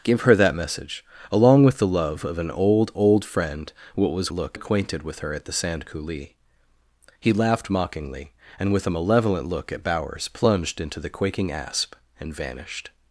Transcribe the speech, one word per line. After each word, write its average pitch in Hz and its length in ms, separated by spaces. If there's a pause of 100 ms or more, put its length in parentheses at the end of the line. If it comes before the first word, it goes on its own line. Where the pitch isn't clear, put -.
Give 117 180
her 123 140
that 92 200
message, - 500 (260)
along 127 320
with 131 140
the 101 100
love 82 380
of 85 140
an 82 120
old, 107 440
old 104 280
friend 78 480 (240)
what 95 160
was 87 220
look 85 260
acquainted 98 500
with 80 180
her 76 120
at 76 120
the - 80
Sand 82 340
Coulee!" 76 460 (880)
He 113 140
laughed 110 380
mockingly, 76 600 (280)
and 98 140
with 95 140
a 95 40
malevolent 92 560
look 85 260
at - 100
Bowers, 78 460
plunged 101 520
into 78 200
the - 80
quaking 98 420
asp - 440 (260)
and 78 140
vanished. - 560 (200)